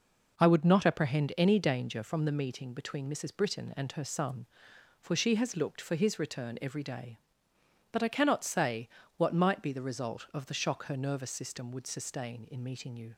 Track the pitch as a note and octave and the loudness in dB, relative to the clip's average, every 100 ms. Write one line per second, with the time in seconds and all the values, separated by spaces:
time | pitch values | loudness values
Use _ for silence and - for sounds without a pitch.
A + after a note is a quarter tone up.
0 | _ _ _ _ E3+ E3+ E3+ F#3+ F3+ - | _ _ _ _ 8 8 8 8 6 4
1 | D3 D3+ C#3 - F3+ G#3+ E3 B2+ B2 A#2 | 0 2 0 4 6 6 4 0 -2 -6
2 | G#2+ D#3+ D3+ D3 C3+ - C3 B2 - D3 | -4 0 0 0 -4 -6 -10 -10 -8 -6
3 | C3+ D3 C#3+ - - - A#2 - C3+ - | -6 -6 -8 -2 -2 -2 -6 -6 -6 -6
4 | C#3 - C3+ B2+ B2 _ - - _ _ | -6 -4 -4 -6 -12 _ -20 -20 _ _
5 | - E3 A#3 A3 B3 E3 C#3 - - D#3+ | -2 0 4 2 2 -2 -4 -4 -6 0
6 | G#3 - D3+ - A#2+ A#2 C3+ D3 C#3+ B2 | 0 0 -6 -6 -8 -6 -6 -6 -8 -8
7 | B2 A2+ _ _ _ _ _ _ _ A3+ | -10 -16 _ _ _ _ _ _ _ -2
8 | A3+ - D4 A#3 - - C#3 A2+ A#2 - | -2 2 2 2 0 0 0 0 -8 -18
9 | - _ E3 E3+ F#3 G3 D3+ C3 C3 B2 | -20 _ 2 4 4 2 -4 -4 -4 -4
10 | A#2+ A2+ - D3+ C3+ C#3 - C#3 - C3+ | -4 -6 -8 -10 -6 -2 -2 -2 -4 -4
11 | C#3 C#3 C3 - B2 - B2 B2+ - - | -2 -4 -6 -8 -10 -10 -10 -10 -8 -10
12 | - C#3+ A#2+ A#2+ A2 C3 B2 B2+ C3+ A#2 | -8 -8 -8 -10 -12 -8 -8 -8 -10 -10
13 | A2+ | -12